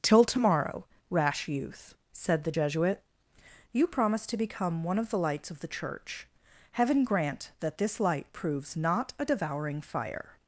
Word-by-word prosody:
"Till 225 +2 +10
tomorrow, 240 -2 +2 0.2
rash 150 -5 +2
youth," 140 -4 -7 0.2
said 160 -2 0
the 160 - -1
Jesuit. 160 +4 +1 0.7
"You 285 +8 +4
promise 220 -9 +1
to 235 - -3
become 180 -7 -2
one 185 +5 0
of 225 0 -2
the 210 - +1
lights 150 -1 -1
of 160 - -11
the - - -8
Church. - - -7 0.5
Heaven 270 +3 +4
grant 160 - -1
that 155 -2 -3
this 210 +2 -1
light 175 -9 0
proves 145 -4 -4
not 175 +11 +1
a 290 - -1
devouring 150 - -1
fire!" - - -6
175 Hz, 160 wpm, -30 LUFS, 155-225 Hz, 0.7 s, Till